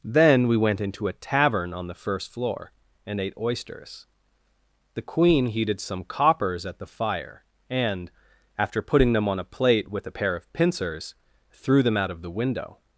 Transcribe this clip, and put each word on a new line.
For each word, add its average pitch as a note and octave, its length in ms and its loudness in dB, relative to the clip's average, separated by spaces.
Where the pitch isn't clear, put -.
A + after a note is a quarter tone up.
Then B2+ 440 6
we A#2 100 4
went G#2+ 240 2
into G2 260 -4
a F2+ 60 -2
tavern A2+ 600 0
on F2+ 140 -8
the F2 60 -8
first - 380 -6
floor, A#2+ 400 -6
and G2+ 140 -6
ate F#2+ 180 -4
oysters. - 680 -8
The A#2 80 -6
Queen D#3+ 460 2
heated G#2+ 340 -2
some F#2 220 -8
coppers F#2+ 640 0
at F2+ 140 -10
the F#2+ 80 -12
fire, F#2 560 -6
and, G#2+ 400 -4
after G#2 240 -2
putting C3 300 4
them G#2+ 160 2
on F#2+ 120 -2
a F2+ 40 -8
plate B2 460 0
with G2 180 -6
a - 40 -10
pair F#2+ 260 -4
of - 180 -12
pincers, F#2+ 640 -2
threw C3+ 300 2
them A2+ 160 2
out F#2+ 120 -2
of E2 120 -10
the F2 80 -10
window. G#2+ 480 -4